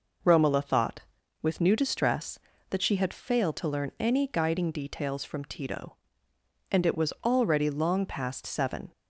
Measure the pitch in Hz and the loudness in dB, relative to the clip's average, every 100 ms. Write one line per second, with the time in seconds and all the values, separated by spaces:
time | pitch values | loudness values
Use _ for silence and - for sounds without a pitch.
0 | _ _ 180 165 151 139 - 123 113 - | _ _ 4 6 6 2 2 0 0 -6
1 | - _ _ _ 156 - 175 220 277 - | -20 _ _ _ -4 2 2 2 0 0
2 | 127 143 - - _ _ _ 185 - 190 | 0 0 -6 -14 _ _ _ -4 0 0
3 | 190 - - 240 180 - 160 143 143 _ | 0 -4 -2 0 0 -2 -2 -2 -4 _
4 | 226 262 277 170 160 165 170 151 139 - | 0 0 0 0 0 0 -2 -2 -8 -6
5 | 143 139 - 147 143 - 135 - - - | -4 -4 -6 -8 -8 -8 -6 -6 -10 -16
6 | _ _ _ _ _ _ _ 190 175 160 | _ _ _ _ _ _ _ 0 2 0
7 | 156 - 233 254 208 151 147 143 160 190 | -2 -2 0 2 2 2 2 0 0 0
8 | 190 156 127 - - - 135 - - _ | -2 -4 -6 -6 -8 -4 -4 -4 -10 _